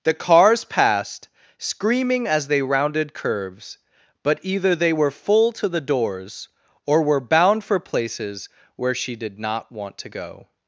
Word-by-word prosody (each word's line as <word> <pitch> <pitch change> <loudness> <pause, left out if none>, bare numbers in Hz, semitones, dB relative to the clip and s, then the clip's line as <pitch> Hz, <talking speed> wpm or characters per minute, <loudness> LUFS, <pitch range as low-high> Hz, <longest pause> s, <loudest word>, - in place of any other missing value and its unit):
The 160 - +2
cars 180 +8 +6
passed, - - 0 0.3
screaming 250 +2 -1
as 155 -2 0
they 145 -1 +1
rounded 145 +3 -1
curves, 95 -2 -6 0.5
but 150 +2 +1
either 190 -1 0
they 170 -1 +2
were 150 -2 +1
full 220 - +2
to 205 -2 -3
the 170 -2 -3
doors, 105 -9 -4 0.4
or 155 +2 +3
were 145 -2 +1
bound 180 - +3
for 200 -2 0
places 115 - -6 0.3
where 125 0 -2
she 125 0 -4
did 110 -3 -9
not 110 +1 -6
want 105 -4 -11
to - - -10
go. - - -12
150 Hz, 155 wpm, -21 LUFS, 115-185 Hz, 0.5 s, cars